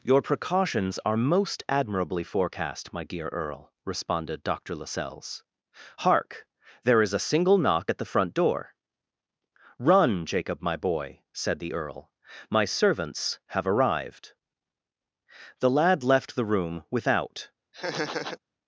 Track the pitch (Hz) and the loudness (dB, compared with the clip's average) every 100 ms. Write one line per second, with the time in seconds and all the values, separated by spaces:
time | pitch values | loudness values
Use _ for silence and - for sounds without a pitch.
0 | 113 135 - 143 - 185 190 113 95 - | 4 2 4 -4 0 0 2 0 -2 -2
1 | - 113 127 180 202 - - 139 117 98 | -2 0 2 2 0 -6 -2 -2 0 -2
2 | 85 90 82 98 90 - 78 67 - 87 | 0 -2 -2 0 0 -2 -6 -6 -10 -10
3 | 82 87 78 85 76 71 - _ - 90 | -8 -8 -6 -4 -6 -8 -16 _ -8 -6
4 | - 85 80 78 - 85 - 80 73 92 | -4 -4 -2 -6 -4 -4 -4 -8 -6 -6
5 | 69 71 - - _ _ _ - - - | -6 -10 -14 -16 _ _ _ -20 -20 -2
6 | 180 156 - - - _ - - 123 113 | 2 2 0 -16 -20 _ -20 -4 4 4
7 | 104 98 - 151 180 196 120 82 101 - | 4 0 0 2 4 4 4 2 0 -4
8 | 117 113 92 175 170 65 50 _ _ _ | 0 0 2 2 0 0 -6 _ _ _
9 | _ _ _ _ _ _ - - 127 196 | _ _ _ _ _ _ -20 -2 4 6
10 | 151 92 80 95 82 80 85 82 95 82 | 6 2 0 -2 -2 -4 -2 -2 -2 -2
11 | 71 - _ - - 113 85 85 76 69 | -4 -14 _ -6 -4 -2 -4 -6 -6 -10
12 | - _ - - - 110 107 - 208 117 | -18 _ -20 -20 -2 0 0 2 2 2
13 | 78 - - - _ 98 90 107 127 78 | -4 -6 -8 -8 _ -2 0 2 2 0
14 | 65 - - _ _ _ _ _ _ _ | -4 -14 -20 _ _ _ _ _ _ _
15 | _ _ _ - - _ 127 135 170 175 | _ _ _ -20 -20 _ 2 4 2 2
16 | 123 131 - - 107 104 85 85 - 123 | 4 2 2 -4 0 0 0 -6 -4 -2
17 | 131 104 71 - - _ _ - 180 - | 0 0 -2 -12 -16 _ _ -10 -8 -6
18 | 151 160 - 160 _ _ | -4 -6 -8 -12 _ _